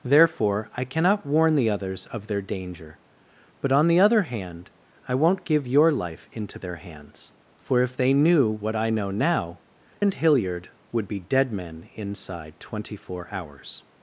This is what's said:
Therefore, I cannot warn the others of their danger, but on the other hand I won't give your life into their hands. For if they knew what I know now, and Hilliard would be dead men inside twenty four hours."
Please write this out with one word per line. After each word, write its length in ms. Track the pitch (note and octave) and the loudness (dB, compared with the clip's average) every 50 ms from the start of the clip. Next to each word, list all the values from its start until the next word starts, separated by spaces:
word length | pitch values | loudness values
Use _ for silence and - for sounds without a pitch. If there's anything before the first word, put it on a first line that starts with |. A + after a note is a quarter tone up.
| - | 2
Therefore, 640 | B2+ C#3 D3+ E3 D#3+ - - A2 G#2 G2 G#2 G#2+ - - | 4 6 6 6 4 4 0 0 0 0 0 -4 -6 -6
I 80 | - C3 | -8 -8
cannot 420 | B2+ - D#3+ E3 F3+ G#3 G3+ - | -4 -2 0 2 2 0 0 -2
warn 300 | C#3+ C#3+ D#3 D#3+ D#3+ D#3 | -2 2 2 2 4 2
the 140 | D3 A#2+ A2 | 2 2 2
others 380 | G#2 G2 G2 F#2+ F#2+ F#2 - | 0 0 -2 -6 -6 -6 -8
of 200 | - - A2 G#2 | -8 -10 -10 -4
their 140 | - G#2 G2+ | -4 -4 -4
danger, 580 | G2 G2 G#2+ F#2+ F#2 F2+ F2 E2 E2 D#2 D2+ _ _ _ _ _ _ _ _ _ _ _ _ _ | -2 -4 -6 -6 -6 -8 -10 -12 -12 -16 -16 _ _ _ _ _ _ _ _ _ _ _ _ _
but 100 | - C3 | -2 2
on 160 | C3+ C#3+ D#3 | 2 4 4
the 120 | E3+ E3+ F3 | 4 4 4
other 240 | F#3+ G#3 A#3 A3 F3 | 4 4 4 2 0
hand 480 | B2+ A#2+ G#2+ F#2+ F2+ E2 E2 F#2 - _ _ _ _ _ _ _ | 0 -4 -6 -6 -6 -8 -12 -14 -16 _ _ _ _ _ _ _
I 80 | - B2+ | -4 0
won't 300 | C3 D3+ E3+ F#3+ F#3 - | 2 2 2 2 0 0
give 220 | - D#3 D3+ C3+ | 0 0 0 0
your 240 | B2 B2+ C#3+ D#3 E3 | 2 4 4 4 4
life 360 | D3 A2+ F2+ E2+ D#2+ - - _ | 2 0 -4 -6 -8 -10 -16 _
into 260 | - A2+ G#2+ G2 - | -8 -8 -6 -6 -8
their 200 | - F#2 F2+ F2 | -8 -6 -6 -8
hands. 540 | E2 - F2+ D#2 D2+ D2 C#2+ - - - - _ _ _ _ _ _ | -8 -10 -14 -14 -14 -16 -18 -18 -20 -20 -20 _ _ _ _ _ _
For 220 | _ - C3 B2 | _ 0 2 2
if 140 | B2+ B2+ B2+ | 2 2 0
they 180 | - B2+ C3 C3+ | 0 2 4 4
knew 360 | C#3 D3 E3+ F3 D#3+ B2+ A2 | 4 4 6 6 4 4 2
what 260 | A2 G#2+ G#2 G#2+ A2 | 0 -2 -4 -2 -2
I 140 | G#2+ A2 A2+ | 0 0 0
know 220 | A2+ G#2+ G2+ G2 | 0 0 0 -2
now, 480 | G2 G#2 C3+ E3 E3+ B2 F2 E2+ E2 - _ _ _ _ _ _ _ _ | 0 0 0 2 0 0 -2 -4 -10 -14 _ _ _ _ _ _ _ _
and 140 | G#3 G3+ - | -2 -2 0
Hilliard 560 | B2 D3 D#3+ D3+ B2+ G2 F#2 F2+ F2 F2 - _ _ _ _ | 2 4 4 4 4 2 0 -4 -6 -8 -12 _ _ _ _
would 160 | - A#2 G#2 | -4 -4 -2
be 120 | - G#2+ G2 | -2 -6 -8
dead 340 | F2 _ C3 C3 C3+ B2+ A2 | -4 _ 2 2 2 0 -2
men 360 | G2 F2+ E2 D#2+ E2 F#2 - _ | -6 -6 -6 -10 -12 -14 -14 _
inside 640 | - G#2 G2+ G2+ - - - F2+ E2+ D#2 D#2 D#2 _ | -8 -6 -6 -6 -8 -8 -8 -8 -8 -8 -12 -14 _
twenty 360 | - - - G#2+ G#2+ - A2 | -12 -8 -6 -6 -6 -6 -10
four 340 | F#2+ - - F#2 F2+ F2 - | -12 -8 -8 -8 -8 -8 -8
hours." 520 | G#2 F#2+ E2+ D2+ C#2+ C#2 - - - - _ _ _ _ | -8 -8 -8 -10 -14 -16 -12 -12 -12 -12 _ _ _ _